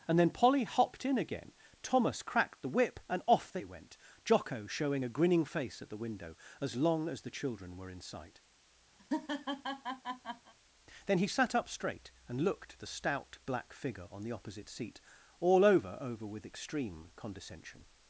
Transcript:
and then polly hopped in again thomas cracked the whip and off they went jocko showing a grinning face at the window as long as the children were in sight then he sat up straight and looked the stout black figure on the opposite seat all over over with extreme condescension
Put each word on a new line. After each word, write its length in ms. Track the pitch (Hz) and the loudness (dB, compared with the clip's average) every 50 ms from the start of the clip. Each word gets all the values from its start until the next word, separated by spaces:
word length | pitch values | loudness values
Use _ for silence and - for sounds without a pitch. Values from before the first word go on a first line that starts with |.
| _ | _
and 100 | - 160 | 4 6
then 120 | 170 175 165 | 6 6 6
polly 340 | - - 240 247 277 285 233 | 4 6 6 6 6 6 0
hopped 420 | - - - - - - - - | 0 2 2 2 2 0 -6 -2
in 120 | 262 277 | 0 0
again 360 | 233 165 - 107 82 - - - _ - - - _ - | 0 0 -2 -4 -8 -8 -12 -20 _ -20 -20 -20 _ -4
thomas 400 | - - 262 220 143 - - - | 2 2 4 4 4 0 -2 -8
cracked 380 | - - 240 - - - _ | 0 2 2 2 2 -2 _
the 80 | - 131 | -8 -2
whip 300 | 135 240 254 165 - - - | 2 2 2 2 0 -10 -6
and 140 | - 175 180 - | -4 -4 -2 6
off 240 | - 233 - - - | 4 4 4 4 -6
they 140 | - 113 104 | -8 -8 -8
went 320 | 90 90 80 - - - _ - - - - _ | -8 -12 -14 -16 -18 -20 _ -20 -20 -20 -12 _
jocko 420 | - 226 - - - 139 113 104 | 2 2 2 4 -2 -8 -8 -6
showing 380 | 110 - - 156 143 143 139 127 | -8 -4 -2 0 0 0 0 -2
a 60 | 120 | -2
grinning 360 | 110 135 165 180 180 170 156 | 2 4 4 6 6 4 4
face 360 | - - 170 135 107 - - | 2 -2 -4 -4 -4 -8 -12
at 80 | - - | -12 -10
the 80 | 110 | -8
window 400 | 104 117 113 110 98 92 82 80 _ - - - - | -6 -6 -6 -6 -6 -10 -12 -12 _ -18 -20 -8 -6
as 160 | 139 139 110 | -6 -4 0
long 320 | 120 147 170 165 160 156 165 | 2 2 2 2 2 -2 -4
as 140 | 139 - - | -6 -8 -10
the 80 | 123 | -10
children 460 | - - - 135 117 98 90 90 90 | -8 -6 -4 -4 -4 -6 -10 -12 -10
were 140 | 92 92 92 | -10 -10 -10
in 100 | 92 87 | -12 -12
sight 400 | - - - 87 76 95 _ - _ _ _ _ _ _ _ _ _ _ _ _ - _ 285 311 - - 294 285 - 269 285 277 - 262 277 - - 240 262 - _ 247 254 - - 226 240 - _ - - _ _ _ _ _ _ - - - - | -12 -12 -12 -12 -14 -16 _ -20 _ _ _ _ _ _ _ _ _ _ _ _ -6 _ -4 -4 -4 -6 -8 -6 -6 -8 -8 -6 -6 -8 -8 -8 -8 -10 -10 -8 _ -10 -10 -10 -10 -12 -12 -12 _ -20 -20 _ _ _ _ _ _ -20 -20 -12 0
then 120 | - 196 | 2 2
he 100 | 175 202 | 2 2
sat 260 | 180 - - 262 - - | 0 2 2 2 2 2
up 140 | 240 - | -2 -2
straight 440 | - - - - 160 95 - - - _ _ _ | -2 -10 -4 -4 -4 -4 -6 -14 -20 _ _ _
and 160 | - 123 127 160 | -8 -4 0 0
looked 360 | 196 - - - - - _ | 0 0 -2 -8 -20 -16 _
the 60 | 107 | -12
stout 540 | - - - - 165 143 131 127 _ - - _ | -12 -12 -4 -2 -2 -2 -2 -4 _ -20 -12 _
black 280 | - 127 120 - _ - | -4 -4 -4 -4 _ -14
figure 340 | - - 139 104 98 87 87 | -6 -6 -6 -6 -6 -12 -12
on 120 | 95 101 | -10 -8
the 100 | 101 117 | -8 -6
opposite 380 | 120 104 _ 113 98 107 - - | -8 -8 _ -12 -12 -12 -14 -14
seat 320 | - - 123 101 - - _ - - - - _ _ _ | -10 -8 -8 -10 -10 -16 _ -20 -20 -20 -20 _ _ _
all 260 | 170 180 185 185 196 | 4 6 8 8 8
over 320 | 208 196 170 98 92 98 - | 8 8 6 4 0 -10 -8
over 240 | 139 123 120 104 110 | -8 -8 -6 -6 -8
with 220 | 104 104 107 - | -8 -8 -8 -10
extreme 680 | 107 - - - - - 151 131 104 85 80 80 87 - | -10 -12 -12 -10 -6 -4 -4 -4 -4 -6 -10 -14 -16 -16
condescension 720 | - - 107 95 95 - - 101 80 - - - 117 113 - _ _ _ | -10 -10 -10 -10 -10 -12 -14 -16 -14 -16 -18 -18 -18 -20 -20 _ _ _